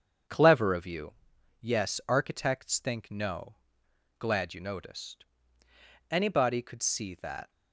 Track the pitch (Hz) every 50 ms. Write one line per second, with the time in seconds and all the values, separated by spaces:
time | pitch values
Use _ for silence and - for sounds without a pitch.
0 | _ _ _ _ _ _ - - 147 160 160 117 110 98 92 87 87 90 85 78
1 | 76 76 - - _ _ _ _ _ _ _ _ - 113 117 110 98 - - -
2 | - - 123 135 - - - - - 135 131 - - - - - - 131 120 113
3 | - - 104 104 104 101 87 87 - 113 113 _ _ _ _ _ _ _ _ _
4 | _ _ _ _ - 113 107 98 90 82 - 85 87 98 101 90 - - - -
5 | - - - _ - _ _ _ _ _ _ _ _ _ _ - - - - -
6 | _ _ 160 175 202 214 180 151 131 120 120 120 120 - - 117 - - - -
7 | 110 95 90 _ - 76 67 - - _ _ _ _ _